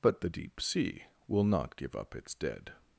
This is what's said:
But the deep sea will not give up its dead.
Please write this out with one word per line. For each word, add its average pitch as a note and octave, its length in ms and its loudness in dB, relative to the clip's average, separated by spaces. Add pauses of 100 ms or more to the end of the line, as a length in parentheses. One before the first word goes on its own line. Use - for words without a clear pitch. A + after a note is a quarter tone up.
But G#2+ 200 4
the F2+ 80 2
deep - 320 -6
sea - 440 -2 (240)
will G2+ 160 4
not F#2 320 2
give C2 180 -8
up G#1 220 -8
its - 180 -10
dead. - 380 -4 (260)